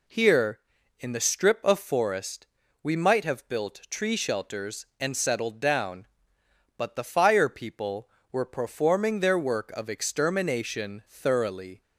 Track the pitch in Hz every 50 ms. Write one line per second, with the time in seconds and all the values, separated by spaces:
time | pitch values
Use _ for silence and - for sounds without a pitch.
0 | _ _ - 226 226 214 170 131 113 107 110 _ _ _ _ _ _ _ _ _
1 | - 123 120 117 - - - - - 196 220 - - - 196 190 - - 143 127
2 | 113 104 95 95 - - - - - _ _ _ _ _ _ _ - 151 160 160
3 | 170 185 226 220 180 165 135 - _ _ 123 113 104 98 _ - - _ - -
4 | 214 220 226 208 - - 117 98 92 _ 107 101 98 104 107 - - _ _ _
5 | 135 135 131 - - 135 120 107 117 117 110 113 135 143 147 135 107 92 90 92
6 | 98 _ _ _ _ _ _ _ _ _ _ _ _ _ _ - 120 113 _ -
7 | 120 - - 175 175 202 220 208 160 123 _ - 123 110 _ - 107 101 98 107
8 | - _ _ _ _ _ - 131 127 - - 135 120 113 - - 151 160 180 196
9 | 208 220 220 208 180 185 185 180 147 131 120 107 - - - 113 110 110 104 -
10 | - - - - 147 165 185 196 190 165 127 117 110 - - 113 107 101 101 104
11 | _ _ - - - 139 131 123 117 104 95 92 95 92 92 104 _ _ _